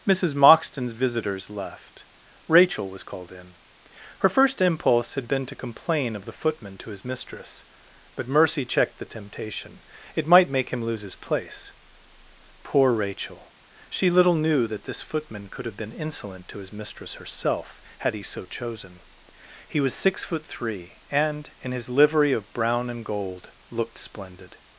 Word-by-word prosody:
Missus 190 -6 +5
Moxton's 140 -3 +6
visitors 115 -6 -2
left; 105 -2 -10 0.4
Rachel 170 - +5
was 95 0 -6
called 90 -1 -11
in. 90 0 -16 0.7
Her 195 - +5
first 270 +6 +4
impulse 155 -10 +3
had 135 -4 -4
been 135 +1 -1
to - - -9
complain 125 0 -3
of 100 -1 -9
the - - -8
footman 110 -12 -4
to - - -10
his 100 0 -10
mistress; 130 0 -5 0.5
but - - -5
mercy 150 0 +4
checked - - +1
the - - -8
temptation; 105 0 -9 0.3
it 160 - -1
might 180 0 +8
make 130 -2 0
him 120 -2 -3
lose 115 -2 -3
his 95 - -6
place. - - -5 0.9
Poor 135 -3 +4
Rachel! 100 -3 -5 0.4
she 185 - +2
little 180 0 +5
knew 155 -5 +2
that 110 -2 -7
this - - -4
footman 130 -11 -6
could 125 +2 -8
have 105 -3 -8
been 110 0 -7
insolent 100 - -5
to - - -10
his 100 0 -11
mistress 105 0 -6
herself, - - -2 0.2
had - - -1
he 105 - -8
so 95 - -2
chosen. 95 -4 -7 0.7
He 150 - -1
was 135 -2 +2
six 190 0 +4
foot 160 -2 -4
three, 105 - -7
and, 150 +1 0
in 125 - -5
his 125 -1 -5
livery 145 +2 +5
of 110 -4 -4
brown 120 +1 0
and 120 -2 -7
gold, 95 -4 -6 0.2
looked 115 -1 -4
splendid. 95 -2 -8
120 Hz, 165 wpm, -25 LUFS, 105-150 Hz, 0.9 s, might